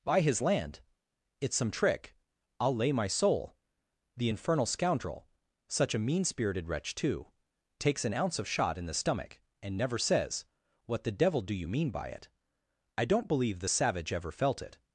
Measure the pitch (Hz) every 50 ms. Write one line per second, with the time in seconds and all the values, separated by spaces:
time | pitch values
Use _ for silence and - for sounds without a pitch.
0 | _ - 151 190 160 156 120 - 117 170 202 139 82 73 73 - - _ _ _
1 | _ _ _ _ _ _ _ _ 139 127 - - 127 107 - - 208 180 90 -
2 | - - _ _ _ _ _ _ _ _ _ _ 117 131 131 107 113 147 143 117
3 | 107 95 - - 202 202 151 87 - - _ _ _ _ _ _ _ _ _ _
4 | _ _ _ 120 120 117 107 - - - 165 151 117 - - - 175 180 170 -
5 | - 87 69 - - _ _ _ _ _ _ _ _ _ - - 143 - - 113
6 | 107 123 156 190 185 - - - 117 101 92 92 85 80 80 73 - - - -
7 | - 147 101 67 67 - _ _ _ _ _ _ _ _ _ _ - 147 139 -
8 | - 117 98 120 175 185 - - 104 - - - 127 85 82 87 90 82 78 -
9 | - 165 139 92 - - - _ _ _ _ _ - 101 95 95 120 131 120 110
10 | - - 185 127 80 - - - - _ _ _ _ _ _ _ _ - 120 110
11 | - 123 104 92 160 185 165 131 95 92 107 92 85 80 98 143 165 139 92 80
12 | - 62 - - - _ _ _ _ _ _ _ _ _ _ _ _ _ _ -
13 | 120 120 190 233 - - 160 135 127 113 95 87 92 90 - - 143 123 95 90
14 | 80 - 98 87 85 80 - - 147 139 123 - - - - _ _ _